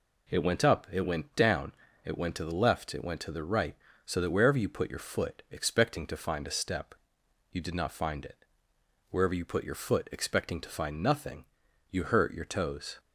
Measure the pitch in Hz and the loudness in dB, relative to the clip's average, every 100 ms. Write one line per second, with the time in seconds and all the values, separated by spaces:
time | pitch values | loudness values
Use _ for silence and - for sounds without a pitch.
0 | _ _ _ 90 85 87 147 123 - 90 | _ _ _ 2 2 4 4 4 0 -2
1 | 90 85 - - 113 80 73 - - _ | 0 -2 -2 4 4 4 -2 -12 -20 _
2 | 80 - 85 - 80 85 117 95 - - | -8 -4 -4 -4 -4 4 4 4 -2 -8
3 | 73 80 - 80 78 107 90 - - - | -6 -6 -6 -6 -2 0 -2 -6 -20 -20
4 | - 92 87 92 123 143 95 - - 65 | -4 -2 2 4 6 4 0 -2 -4 -4
5 | - - 82 - _ - - - 117 - | -6 -2 -2 -4 _ -4 0 4 4 2
6 | 76 80 - 76 69 - - 85 - - | -6 -6 -4 -4 -2 -4 -2 -4 -6 -16
7 | _ _ _ _ _ 87 85 87 76 - | _ _ _ _ _ -6 -2 -2 -2 -2
8 | 82 76 - - _ _ _ _ _ _ | -4 -4 -10 -18 _ _ _ _ _ _
9 | _ 92 92 90 85 - - 73 - 104 | _ 2 2 2 -2 -4 -4 -8 0 0
10 | - - - 98 - 80 - - 76 76 | 0 -6 0 0 0 -6 -6 -4 -4 0
11 | 104 147 - - - _ _ _ _ 92 | 0 0 -4 -12 -16 _ _ _ _ -4
12 | 82 113 76 - 82 - 80 71 - - | 2 4 4 -2 -4 -2 -2 -4 -10 -14
13 | _ | _